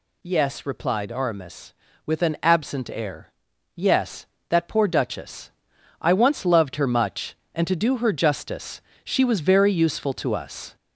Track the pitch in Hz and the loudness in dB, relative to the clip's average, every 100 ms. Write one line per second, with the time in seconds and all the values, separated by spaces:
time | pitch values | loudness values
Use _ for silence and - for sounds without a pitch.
0 | _ _ 175 175 139 - 139 127 139 110 | _ _ -2 2 2 -2 -8 -4 -2 -2
1 | 104 117 127 101 90 - - _ _ _ | -4 -4 -4 -4 -10 -16 -20 _ _ _
2 | - 156 165 151 165 170 143 139 120 - | -6 0 0 2 4 4 2 -6 -6 -6
3 | 104 80 - _ _ _ _ - 190 139 | -6 -8 -16 _ _ _ _ -2 2 2
4 | 95 - - _ _ 170 - 220 208 156 | 0 -12 -18 _ _ 0 0 0 2 2
5 | 127 - - - - _ _ _ _ _ | 0 -6 -12 -16 -18 _ _ _ _ _
6 | 160 185 247 294 180 170 143 - 135 120 | 2 4 2 2 4 4 4 0 0 2
7 | 104 - - - _ - 165 175 220 254 | 0 -4 -12 -14 _ -4 -2 0 0 0
8 | 226 156 156 143 - 85 - - _ _ | 0 2 0 0 -8 -10 -10 -16 _ _
9 | - - 254 202 151 190 202 180 160 - | -6 0 2 2 4 4 4 4 0 0
10 | 143 127 135 101 71 - - _ _ | -4 -4 -2 -4 -6 -14 -16 _ _